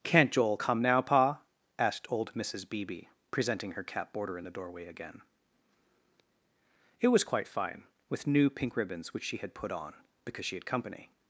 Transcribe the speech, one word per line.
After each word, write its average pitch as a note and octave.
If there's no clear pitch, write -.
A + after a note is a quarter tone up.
"Can't D3+
Joel A2
come A#2
now, B2+
Pa?" C#3
asked -
old A2
Missus G#2+
Beebe, F#2
presenting A2+
her F#2+
cap -
border G2
in F2
the F2+
doorway F2+
again. E2
It A#3
was B3
quite -
fine, -
with -
new C#3+
pink -
ribbons F#2
which A2+
she -
had G2
put G2
on D#2
because -
she B2+
had -
company. A#2